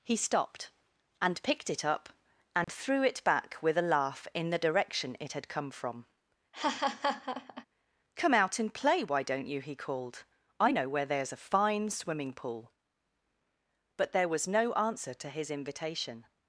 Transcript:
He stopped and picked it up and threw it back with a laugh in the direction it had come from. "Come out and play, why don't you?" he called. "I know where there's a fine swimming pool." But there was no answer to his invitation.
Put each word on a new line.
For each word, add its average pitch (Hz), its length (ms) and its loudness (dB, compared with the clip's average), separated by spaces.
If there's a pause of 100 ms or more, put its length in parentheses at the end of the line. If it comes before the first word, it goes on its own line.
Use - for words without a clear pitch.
He 233 120 2
stopped - 560 -2 (500)
and 180 220 0
picked - 260 -2
it - 160 -4
up - 240 0 (460)
and 175 160 0
threw 269 320 2
it - 200 0
back - 380 2
with 160 160 4
a 175 40 4
laugh 147 520 2
in 165 160 0
the 170 80 2
direction 160 640 0
it - 140 -8
had 143 140 -6
come 143 240 -4
from. 120 340 -8 (2000)
"Come 320 180 4
out 196 260 4
and 220 140 0
play, 302 300 4
why 139 200 2
don't 135 240 -2
you?" 139 140 -4
he 139 140 -10
called. 127 480 -6 (360)
"I 240 120 6
know 143 200 2
where 143 160 0
there's 139 260 -2
a 127 60 -10
fine 208 520 2
swimming 147 440 -4
pool." 117 380 -8 (1300)
But - 140 0
there 180 160 4
was 160 200 0
no 226 260 2
answer 214 400 -2
to - 160 -12
his 151 220 -6
invitation. 143 760 -6 (240)